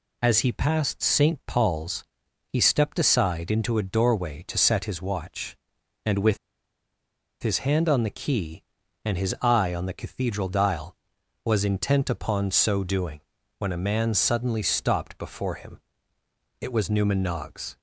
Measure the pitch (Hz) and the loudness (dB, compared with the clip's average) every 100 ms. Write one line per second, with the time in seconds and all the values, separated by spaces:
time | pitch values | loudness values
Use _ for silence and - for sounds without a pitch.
0 | _ _ 123 110 127 - 143 160 143 - | _ _ 2 4 2 0 0 0 -2 -4
1 | - - 147 - - 123 107 78 82 - | -2 2 2 2 -2 2 2 0 -6 -8
2 | - _ _ _ _ - - - 147 - | -12 _ _ _ _ 0 0 2 0 0
3 | - - 98 82 87 110 110 110 98 113 | 2 2 2 0 -2 0 2 0 0 2
4 | 120 107 85 73 - - - 107 - 90 | 4 2 -2 -6 -6 0 2 2 -2 -4
5 | 92 90 82 - - - _ _ _ _ | -4 -4 -6 -12 -12 -14 _ _ _ _
6 | 110 101 107 101 _ _ _ _ _ _ | 0 4 4 2 _ _ _ _ _ _
7 | _ _ _ _ 113 - 131 151 165 135 | _ _ _ _ -2 0 0 2 2 2
8 | 113 - - 123 80 82 _ _ _ _ | 0 -4 -2 -2 -2 -10 _ _ _ _
9 | 113 92 95 - 120 117 90 87 92 - | -4 0 -2 0 2 2 2 -2 -4 -6
10 | - - 127 104 92 95 101 80 76 _ | -10 -4 -4 -2 -2 2 0 0 -8 _
11 | _ _ _ _ 113 107 101 95 - 139 | _ _ _ _ 0 2 2 0 2 2
12 | 139 117 - 101 101 - - 101 92 95 | 2 -2 -2 0 0 0 2 0 0 -2
13 | 87 73 _ _ _ _ 98 90 98 107 | -2 -6 _ _ _ _ -4 -2 0 0
14 | 113 107 - 117 123 113 101 - - 92 | 0 0 0 0 0 -2 -2 -2 0 -2
15 | - - 87 - 95 82 - - _ _ | -2 -10 -12 -6 -4 -4 -10 -18 _ _
16 | _ _ _ _ _ _ 131 117 101 107 | _ _ _ _ _ _ -2 -2 2 2
17 | 104 98 92 82 76 - - - | 2 2 0 -2 -8 -12 -14 -12